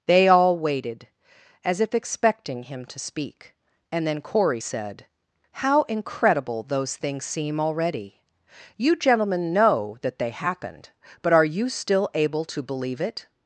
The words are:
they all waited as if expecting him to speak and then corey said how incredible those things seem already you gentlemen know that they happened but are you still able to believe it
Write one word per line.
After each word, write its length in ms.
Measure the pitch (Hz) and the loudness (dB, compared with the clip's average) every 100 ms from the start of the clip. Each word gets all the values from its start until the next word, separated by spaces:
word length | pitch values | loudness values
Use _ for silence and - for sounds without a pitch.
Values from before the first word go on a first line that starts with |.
| - | 4
they 200 | 180 190 | 6 8
all 300 | 180 180 170 | 6 6 2
waited 500 | 156 139 120 117 - _ _ _ _ _ | -2 -2 -4 -10 -18 _ _ _ _ _
as 160 | 175 180 | -4 0
if 140 | 220 | 0
expecting 680 | 233 - - 226 - - 123 | 0 -4 2 2 2 -8 -10
him 220 | 123 131 | -10 -12
to 140 | 123 - | -12 -14
speak 560 | - - 139 _ - _ _ _ _ | -10 -8 -8 _ -20 _ _ _ _
and 160 | 170 156 | -4 -2
then 120 | 151 | -4
corey 420 | - 220 180 120 | -2 0 0 -2
said 480 | - 120 104 98 - _ _ _ _ | -6 -8 -8 -12 -20 _ _ _ _
how 300 | - 269 294 | -4 2 2
incredible 800 | - 220 - - 220 151 127 113 | 2 -6 -6 0 2 2 -2 -8
those 320 | 135 139 131 | -4 -4 -4
things 300 | - 143 139 | -6 -6 -6
seem 340 | - 165 151 151 | -8 -6 -4 -2
already 640 | 156 156 165 143 98 _ _ _ _ - - - | -2 -2 -4 -4 -12 _ _ _ _ -20 -20 -2
you 200 | 262 330 | 0 2
gentlemen 560 | 269 233 202 180 170 | 4 4 2 0 0
know 460 | 180 220 131 104 117 | 4 4 4 -2 -6
that 180 | 131 - | -6 -4
they 100 | 120 | -6
happened 600 | 113 165 180 98 78 - _ - - | -4 -6 -6 -12 -14 -20 _ -20 -6
but 80 | 170 | 4
are 120 | 165 | 6
you 240 | 156 165 254 | 4 0 -4
still 420 | - - 190 202 | -6 0 0 0
able 300 | 160 151 151 | 0 -2 -2
to 180 | 160 - | -6 -8
believe 400 | 127 135 131 127 | -6 -6 -6 -4
it 260 | 190 - - _ | -6 -8 -18 _